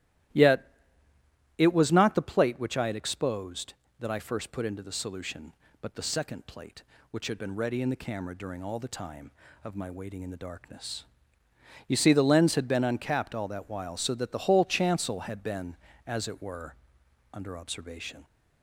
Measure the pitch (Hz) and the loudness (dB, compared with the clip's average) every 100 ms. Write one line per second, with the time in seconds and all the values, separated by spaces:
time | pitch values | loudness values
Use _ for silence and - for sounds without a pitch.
0 | _ _ _ 147 143 131 - _ _ _ | _ _ _ 6 8 8 -2 _ _ _
1 | _ _ _ _ _ - 165 175 147 175 | _ _ _ _ _ 4 4 6 6 8
2 | 208 180 - - 131 120 117 135 117 107 | 6 4 0 2 2 2 -4 -2 -2 -2
3 | - - 143 107 92 87 - - _ _ | -6 -2 -2 -2 -6 -10 -12 -16 _ _
4 | 117 107 - 117 - - 113 101 98 - | -6 -6 -4 -6 -4 -6 -4 -6 -8 -8
5 | 110 95 87 80 76 _ _ _ 107 - | -6 -6 -8 -10 -14 _ _ _ -12 -8
6 | - 156 - 104 - - 80 - _ _ | -4 -2 -4 -8 -12 -16 -18 -20 _ _
7 | _ 113 - 104 104 98 117 120 127 131 | _ -8 -6 -6 -6 -2 -2 0 -2 -4
8 | - 101 92 90 95 90 95 113 123 - | -6 -6 -8 -8 -10 -8 -6 -6 -8 -10
9 | 87 73 69 _ - - 113 98 92 90 | -10 -12 -18 _ -20 -16 -12 -8 -8 -8
10 | 98 95 92 90 92 87 - - - - | -10 -8 -10 -10 -10 -12 -16 -14 -12 -12
11 | - _ _ _ _ _ - - - 131 | -14 _ _ _ _ _ -20 -20 -2 4
12 | 156 147 135 151 165 - 127 127 123 120 | 8 8 8 8 6 4 0 2 2 0
13 | - 143 110 117 98 101 - 104 90 87 | -2 -4 -2 -6 -6 -8 -8 -8 -8 -6
14 | - 120 123 - - 190 180 - 180 175 | -4 -2 -4 -2 4 6 6 2 2 2
15 | - 98 104 107 107 98 87 85 - - | -2 -6 -8 -8 -6 -6 -6 -12 -20 -18
16 | - 117 107 - 98 87 80 - _ _ | -6 -6 -6 -8 -10 -10 -12 -16 _ _
17 | _ _ _ 104 95 87 85 - 85 82 | _ _ _ -12 -10 -10 -10 -12 -12 -12
18 | - 78 73 _ _ _ | -12 -14 -20 _ _ _